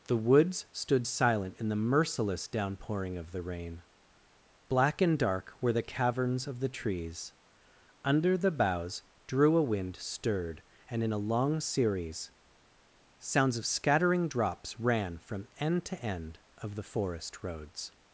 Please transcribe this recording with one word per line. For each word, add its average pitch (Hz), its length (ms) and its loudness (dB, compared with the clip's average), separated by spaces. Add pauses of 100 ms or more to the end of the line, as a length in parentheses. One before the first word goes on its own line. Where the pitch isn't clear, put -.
The 120 100 2
woods 139 540 6
stood 127 360 0
silent 110 540 2
in 110 100 -2
the 107 60 0
merciless 113 720 0
downpouring 98 680 -4
of 85 140 -8
the 90 100 -6
rain. 85 420 -8 (840)
Black 135 340 2
and 165 160 4
dark 95 440 0
were 120 120 4
the 117 80 2
caverns 127 680 0
of 123 120 -10
the 131 100 -2
trees 87 640 -4 (720)
under 160 340 2
the 185 140 2
boughs; 95 520 0 (240)
drew 151 300 6
a 160 60 4
wind 95 320 -2
stirred, 87 680 -4 (260)
and 117 140 -2
in 110 80 0
a 107 60 -2
long 123 420 0
series 95 720 -2 (880)
sounds 131 380 2
of 110 80 -6
scattering 175 640 2
drops 110 520 -2
ran 110 380 0
from 98 300 -8 (100)
end 165 280 -2
to - 180 -8
end 82 360 -6 (180)
of 104 180 -8
the 104 80 -6
forest 90 600 -6
roads. 78 480 -10 (220)